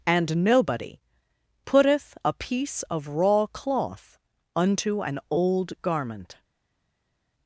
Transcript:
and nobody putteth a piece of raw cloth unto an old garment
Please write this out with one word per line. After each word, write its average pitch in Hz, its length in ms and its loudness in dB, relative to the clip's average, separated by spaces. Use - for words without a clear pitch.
and 170 380 2
nobody 208 560 0
putteth 277 580 2
a 156 80 2
piece - 520 -6
of 151 240 -8
raw 196 380 2
cloth 196 720 -6
unto 196 480 0
an 139 160 -6
old 185 420 0
garment 120 560 -6